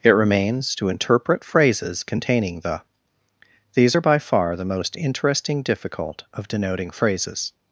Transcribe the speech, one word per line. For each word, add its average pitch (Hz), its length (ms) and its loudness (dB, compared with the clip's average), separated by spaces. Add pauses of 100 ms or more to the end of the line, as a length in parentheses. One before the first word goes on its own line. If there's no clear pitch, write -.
It 117 80 8
remains 104 640 2
to 98 140 -2
interpret 123 540 0
phrases 110 600 0
containing 92 580 -2
the. 82 200 -6 (920)
These 123 220 4
are 170 80 2
by 151 180 4
far 87 380 0
the 92 80 -8
most 95 320 -4
interesting 143 680 -2
difficult - 720 -6
of 101 160 -10
denoting 95 420 -4
phrases. - 640 -4 (200)